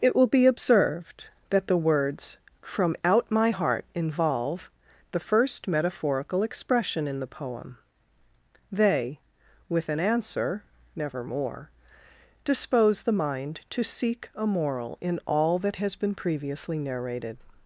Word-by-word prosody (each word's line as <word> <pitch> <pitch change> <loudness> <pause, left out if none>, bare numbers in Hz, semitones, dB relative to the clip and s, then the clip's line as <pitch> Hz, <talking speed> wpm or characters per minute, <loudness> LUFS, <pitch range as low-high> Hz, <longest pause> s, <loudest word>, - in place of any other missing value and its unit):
It 255 - +5
will 255 - +7
be 260 -1 +6
observed 205 -9 +3 0.2
that 195 -1 +3
the 185 - +4
words, 150 -4 +1 0.2
"from 170 -3 -1
out 200 +8 +4
my 220 +1 +4
heart," 185 -8 0
involve 160 -2 -1 0.4
the 175 - 0
first 230 +8 +2
metaphorical 160 0 0
expression 220 - 0
in 135 -1 -4
the 130 - -4
poem. 125 -2 -10 0.9
They, 190 - +2 0.5
with 165 -2 -1
an 150 0 -1
answer, 210 0 0 0.3
"Nevermore," 130 - -5 0.7
dispose 230 -6 +3
the 230 - +1
mind 150 -4 -2
to 240 - -1
seek 235 +1 -2
a 215 0 -3
moral 145 - -2
in 175 -1 -2
all 155 +4 +2
that 200 0 -2
has 200 0 -2
been 205 -1 -1
previously 155 -2 -4
narrated. 125 -4 -5
170 Hz, 130 wpm, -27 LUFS, 140-210 Hz, 0.9 s, will